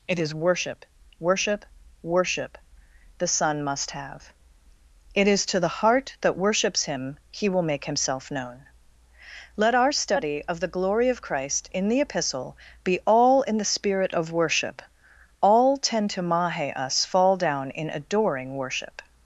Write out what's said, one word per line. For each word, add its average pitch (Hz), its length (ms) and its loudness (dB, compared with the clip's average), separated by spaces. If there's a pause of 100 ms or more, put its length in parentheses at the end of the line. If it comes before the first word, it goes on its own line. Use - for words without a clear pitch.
It 180 100 -2
is 156 160 -2
worship, 160 500 -2 (360)
worship, 190 440 0 (380)
worship, 170 560 -2 (640)
the 180 80 -2
Son 151 360 -2
must 139 280 -6
have. - 420 -14 (800)
It 202 140 4
is 202 180 4
to - 140 -2
the 170 180 -2
heart 240 440 2
that 175 140 2
worships 202 500 0
Him 135 340 -8 (100)
He - 200 -2
will 185 120 2
make 151 240 -2
Himself 139 460 -4
known. 127 340 -10 (920)
Let 226 200 2
our 254 160 4
study 156 540 -2
of 170 140 -4
the 170 140 -4
glory 202 360 2
of 247 120 -2
Christ 139 500 -4
in 190 160 -2
the 247 140 2
Epistle 147 560 -4 (260)
be 185 220 0
all 247 380 6
in 220 160 0
the 202 120 -2
spirit 190 440 -2
of 165 160 -2
worship, 165 500 0 (580)
all 247 380 6
tend 220 400 -2
to 185 60 -4
mahe 170 500 0
us - 320 -2
fall 190 320 4
down 143 320 -2
in 156 220 -6
adoring 147 640 -2
worship. - 480 -8 (220)